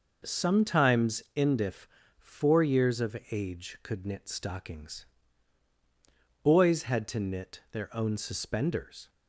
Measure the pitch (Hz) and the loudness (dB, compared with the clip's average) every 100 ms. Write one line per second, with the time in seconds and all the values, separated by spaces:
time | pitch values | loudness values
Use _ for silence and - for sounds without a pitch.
0 | _ _ - - 175 202 214 165 135 120 | _ _ -10 -2 2 2 4 4 6 4
1 | 113 110 - - 143 127 101 - - _ | 2 -2 -6 -2 0 0 -2 -6 -20 _
2 | _ _ - - 147 165 156 131 127 117 | _ _ -20 -2 4 4 4 4 2 0
3 | 117 110 - 107 95 87 - - - 104 | -4 -6 -8 -6 -6 -8 -14 -16 -8 -6
4 | 95 98 - - 98 90 - 80 76 - | -6 -8 -8 -8 -8 -8 -10 -14 -14 -16
5 | - _ _ _ _ _ _ _ _ _ | -18 _ _ _ _ _ _ _ _ _
6 | _ _ _ _ 147 170 175 160 117 120 | _ _ _ _ 4 6 6 2 0 -2
7 | 107 117 98 92 92 - _ 110 98 113 | -2 -4 -4 -6 -10 -18 _ -10 -8 -4
8 | 110 107 - 98 - 110 151 107 - - | -2 -2 -6 -8 -4 -2 -2 -4 -8 -20
9 | - _ | -20 _